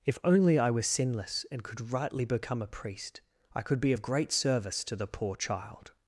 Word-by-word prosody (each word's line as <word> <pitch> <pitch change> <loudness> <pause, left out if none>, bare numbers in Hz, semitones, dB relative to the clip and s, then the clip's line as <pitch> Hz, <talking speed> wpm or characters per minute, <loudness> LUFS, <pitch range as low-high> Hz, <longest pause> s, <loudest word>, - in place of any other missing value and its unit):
If 140 - +1
only 180 -2 +7
I 120 -4 +4
were 115 0 +1
sinless 120 -5 0
and 130 -5 -8
could 115 +2 -10
rightly 130 0 -2
become 120 0 -2
a 105 - -6
priest, 100 -1 -10 0.3
I - - -3
could 140 - 0
be 135 +1 +3
of 120 -4 +1
great 140 +7 -1
service 120 -9 +2
to - - -5
the 100 - -5
poor 100 -1 -5
child. - - -6
125 Hz, 205 wpm, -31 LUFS, 110-135 Hz, 0.3 s, only